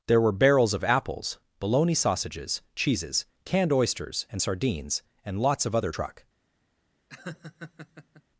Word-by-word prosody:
There 115 0 +6
were 110 -1 +4
barrels 125 +1 +5
of 100 - -4
apples, - - 0 0.2
bologna 135 +12 +2
sausages, 160 - -1
cheeses, - - 0 0.2
canned 185 -3 +1
oysters 130 -4 0
and 95 - -5
sardines, 95 - -1 0.2
and 100 +1 -6
lots 140 +1 +2
of - - -4
other 115 - 0
truck. - - -8
115 Hz, 120 wpm, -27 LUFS, 100-140 Hz, 0.2 s, There